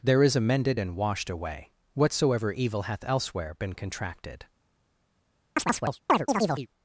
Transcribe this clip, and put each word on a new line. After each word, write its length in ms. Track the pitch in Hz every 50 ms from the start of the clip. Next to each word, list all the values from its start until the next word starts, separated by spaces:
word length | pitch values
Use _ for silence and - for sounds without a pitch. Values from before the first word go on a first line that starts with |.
| -
There 200 | 123 131 131 143
is 120 | 139 123
amended 440 | 131 110 113 131 139 123 131 131
and 180 | 104 98 92 87
washed 340 | 90 104 104 98 - - -
away 420 | 90 82 87 80 76 80 - _ _ _ _ _ _
whatsoever 600 | 135 147 151 - - 156 135 123 113 110 104 98
evil 300 | 127 127 117 107 101 98
hath 200 | - 107 - -
elsewhere 540 | 123 131 131 - - - 90 80 78 78
been 160 | _ 104 95 92
contracted. 720 | - 101 95 - - 101 90 85 _ - - 62 - - _ _ _ _ _ _ _ _ _ _ _ _ _ _ _ _ _ _ _ _ _ _ 285 - - - - 240 180 131 - _ - - - 226 - 247 285 233 170 156 151 127 - _ _